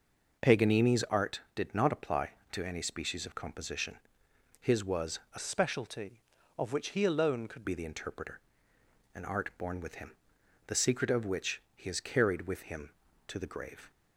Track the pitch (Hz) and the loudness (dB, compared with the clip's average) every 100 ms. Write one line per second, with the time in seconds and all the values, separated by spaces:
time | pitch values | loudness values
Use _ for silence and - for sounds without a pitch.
0 | _ _ _ _ - 110 110 107 120 120 | _ _ _ _ 8 8 8 6 6 4
1 | - 107 98 - - - - 98 143 - | 4 2 2 -4 -10 -6 -2 2 2 0
2 | - 73 69 - _ - 90 87 - - | -2 -2 -2 -10 _ -6 -6 -4 -6 -6
3 | 76 87 76 - 82 - 76 71 - - | -6 -6 -8 -8 -10 -8 -8 -6 -6 -8
4 | _ _ _ _ _ _ - 117 95 90 | _ _ _ _ _ _ 2 2 2 -2
5 | 82 - _ - - - 180 - 110 - | -2 -8 _ -12 -6 0 0 0 -8 -10
6 | 101 117 _ _ _ - 123 143 - 196 | -10 -14 _ _ _ -6 -2 -2 -2 0
7 | 202 151 160 123 113 - 101 87 80 78 | 2 4 2 0 -6 -8 -4 -4 -4 -6
8 | - - - - _ _ _ _ _ _ | -10 -8 -12 -12 _ _ _ _ _ _
9 | _ 92 90 98 - - 90 90 82 - | _ -12 -4 -4 -4 -6 -6 -4 -8 -10
10 | - - _ _ _ _ - 104 - 127 | -16 -18 _ _ _ _ -4 2 2 2
11 | 127 123 107 90 - - _ _ 92 85 | 2 0 0 -2 -2 -8 _ _ -8 -6
12 | - 135 107 87 90 92 - 78 71 _ | 0 4 4 2 -4 -6 -6 -10 -10 _
13 | _ _ - 98 90 - 65 - - _ | _ _ -10 -8 -6 -8 -10 -14 -20 _
14 | _ | _